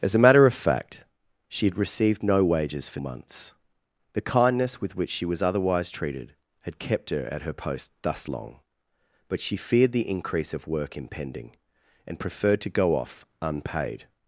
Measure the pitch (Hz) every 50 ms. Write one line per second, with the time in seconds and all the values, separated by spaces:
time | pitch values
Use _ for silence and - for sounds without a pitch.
0 | - 95 101 110 120 127 135 139 139 127 - - - 80 65 - - _ - -
1 | - _ _ _ _ _ _ _ _ _ - - 110 98 90 98 104 - - -
2 | 113 107 107 - 107 101 98 98 95 85 82 80 76 71 73 71 65 - - -
3 | 69 67 64 55 - _ - - - - _ _ _ _ _ _ _ _ _ _
4 | _ _ _ 107 - - - 123 120 127 123 123 127 123 - - 104 92 - 92
5 | 87 - - - 90 85 87 82 95 90 92 101 92 92 90 87 87 - - -
6 | 85 73 67 67 58 - _ _ _ _ _ _ _ 87 82 _ - - 113 -
7 | - - 82 73 64 57 73 76 71 80 73 - - 78 69 67 - - _ _
8 | - 82 76 - - 76 67 58 53 55 62 71 _ _ _ _ _ _ _ _
9 | _ _ _ _ _ _ 95 - - - 104 98 - - 120 120 127 123 120 120
10 | 110 - 95 90 82 - - 82 78 - - 71 - 78 80 76 73 71 - 73
11 | 69 - - 80 73 67 64 58 58 57 _ _ _ _ _ _ _ _ _ _
12 | _ - 85 - - 92 - - - 104 104 101 - 101 - 107 95 87 80 65
13 | 62 - - - - _ _ _ 80 78 76 73 - - - 80 71 58 55 53
14 | - _ _ _ _